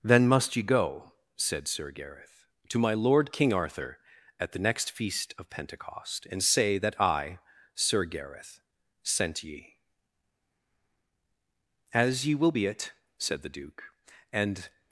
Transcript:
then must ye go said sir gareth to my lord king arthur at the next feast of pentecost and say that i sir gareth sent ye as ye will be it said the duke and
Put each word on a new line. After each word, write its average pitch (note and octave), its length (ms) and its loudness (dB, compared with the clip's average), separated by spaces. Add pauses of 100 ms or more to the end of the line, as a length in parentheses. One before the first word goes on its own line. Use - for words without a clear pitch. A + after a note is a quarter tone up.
then A#2+ 240 8
must C3 280 4
ye A#2 80 0
go G2 500 0 (220)
said C#2+ 320 -4
sir C#2+ 240 -8
gareth C#2+ 540 -16 (240)
to A#2+ 100 0
my A2+ 160 4
lord C3+ 360 4
king C#3 220 2
arthur D#2 460 -4 (400)
at F2+ 120 -4
the F2+ 80 -8
next G#2+ 300 0
feast - 480 -6
of - 140 -14
pentecost - 800 -12
and F#2 120 -4
say G2+ 360 2
that G#2 200 -2
i D#2+ 400 0 (360)
sir G2+ 300 0
gareth C#2+ 560 -12 (420)
sent - 400 -2
ye - 360 -16 (2250)
as B2+ 320 2
ye D3+ 80 2
will D#3 200 2
be A2 140 0
it - 260 -6 (260)
said - 240 -6
the C2+ 140 -10
duke C#2+ 360 -14 (400)
and G#2 380 -2 (220)